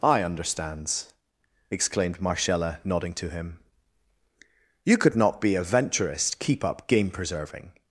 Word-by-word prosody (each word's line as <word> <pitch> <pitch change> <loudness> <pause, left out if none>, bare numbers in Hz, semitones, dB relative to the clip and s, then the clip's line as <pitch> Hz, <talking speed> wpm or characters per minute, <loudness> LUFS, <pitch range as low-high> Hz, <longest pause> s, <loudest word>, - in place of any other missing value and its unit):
"I - - +5
understands!" 80 -2 -3 0.6
exclaimed 90 0 0
Marcella, 90 -3 0
nodding 90 -2 -2
to 90 - -5
him 85 0 -10 1.2
"you 235 +3 +7
could 155 - +4
not 110 -2 +3
be 105 -2 +2
a 90 - 0
Venturist 125 +8 +1
keep - - -1
up - - -4
game 105 -6 +3
preserving?" 85 -5 -7
90 Hz, 130 wpm, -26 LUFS, 85-95 Hz, 1.2 s, you